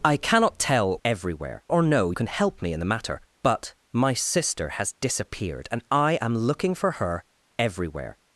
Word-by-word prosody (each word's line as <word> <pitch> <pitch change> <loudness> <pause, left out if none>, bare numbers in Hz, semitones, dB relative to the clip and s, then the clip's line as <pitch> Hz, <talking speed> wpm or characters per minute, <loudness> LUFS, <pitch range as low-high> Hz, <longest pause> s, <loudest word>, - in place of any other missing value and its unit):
I 150 -2 +5
cannot 225 +7 +4
tell 105 -9 +3
everywhere 95 -8 -3
or 170 +1 +4
no 145 - +4
can 115 +6 -2
help 200 - -1
me 85 -2 -3
in 80 - -5
the 90 +5 -1
matter, 110 - -3 0.2
but - - +1 0.2
my 130 +2 +3
sister - - +1
has - - -3
disappeared - - -4
and 115 0 -4
I 150 +4 +4
am 115 0 0
looking 150 - 0
for 190 0 0
her 85 - -4 0.3
everywhere." 95 -9 -3
120 Hz, 170 wpm, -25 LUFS, 95-155 Hz, 0.3 s, I